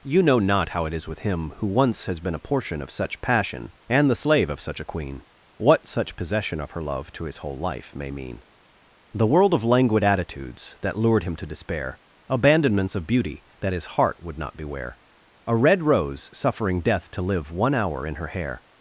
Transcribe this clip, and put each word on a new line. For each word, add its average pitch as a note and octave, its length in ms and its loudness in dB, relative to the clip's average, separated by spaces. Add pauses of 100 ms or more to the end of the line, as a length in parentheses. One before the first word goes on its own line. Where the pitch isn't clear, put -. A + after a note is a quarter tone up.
you D3+ 200 4
know C3+ 160 6
not G2 300 2
how E2+ 160 -2
it D#2+ 80 -2
is E2 140 -6
with D#2+ 120 -8
him E2+ 380 -2
who A2 100 -2
once A2+ 380 2
has F2 140 -4
been F2 140 -4
A D#2 60 -6
portion A#2+ 420 -4
of C2+ 80 -8
such - 320 -6
passion G2+ 500 -2 (160)
and C#3 220 4
the A#2+ 60 4
slave C#3 340 2
of C#2+ 100 -6
such - 200 -8
a D#2 100 -8
queen; C#2 320 -8 (360)
What C#3+ 300 4
such - 300 -4
possession F2+ 440 -4
of D2 120 -8
her E2 100 -6
love C#2+ 300 -6
to E2+ 120 -10
his C#2+ 140 -8
whole C#2 180 -8
life D2 380 -6
may C#2 160 -8
mean! B1+ 320 -10 (720)
The G#2+ 120 4
world F3 280 6
of A2+ 100 0
languid A#2 380 4
attitudes E2+ 800 -2
that G2 160 -4
lured A2+ 240 4
him E2+ 140 -4
to - 100 -10
despair; D2 520 -8 (300)
Abandonments B2+ 680 4
of E2+ 120 -2
beauty A2+ 360 -2 (180)
that F#2+ 120 -2
his - 240 -6
heart B2 260 2
would D#2+ 140 -10
not D2+ 180 -8
beware C#2 440 -8 (480)
A A#2 100 0
red D#3+ 260 4
rose F2+ 480 0
suffering F#2+ 520 0
death G#2 300 0
to F#2+ 100 -4
live F2 280 -2
one G#2+ 220 0
hour E2 320 -2
in D#2 120 -4
her E2+ 100 -6
hair. D2 360 -6 (180)